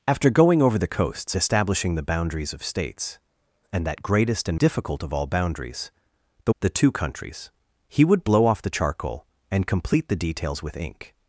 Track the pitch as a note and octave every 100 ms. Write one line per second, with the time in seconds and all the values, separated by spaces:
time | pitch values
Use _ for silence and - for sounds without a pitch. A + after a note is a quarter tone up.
0 | - C#3+ C#3 A#2 E3+ E3 C3 G#2+ F2+ -
1 | E2+ - - F#2 - G#2+ G2+ F#2+ F#2 D#2+
2 | D2 E2 E2+ D#2 D2+ D2+ - - C#2 -
3 | - - _ _ _ _ _ F#2 D#2+ D2+
4 | - G#2 A2+ A2 - E2 D#3 - - -
5 | D2+ C#2+ C#2+ F2 F2 D2+ B1 - - _
6 | _ _ _ _ - - F#2+ - C#3 -
7 | D2+ - - - - _ _ _ _ -
8 | D#3+ G3 - G#2+ A2+ G#2+ F#2+ - D2+ -
9 | C#2 A1+ _ _ _ G2 F#2 F#2+ - D#3
10 | - F2+ E2+ D#2+ D2+ C#2 D2+ - D2+ -
11 | - _